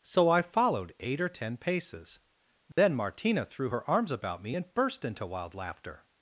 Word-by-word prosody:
So 180 -4 +5
I 170 +1 +7
followed 175 - +1
eight 130 +7 -3
or 180 - +2
ten 120 -6 -6
paces. 170 - -3 0.5
Then 200 -7 +5
Martina 220 - 0
threw 130 -2 -4
her 120 +1 -4
arms 220 +5 +3
about 85 +1 -4
me 110 +9 -5
and 180 0 -5
burst 260 +2 +1
into 110 -1 -5
wild 90 -1 -8
laughter. 90 -4 -10
155 Hz, 185 wpm, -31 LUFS, -, 0.5 s, I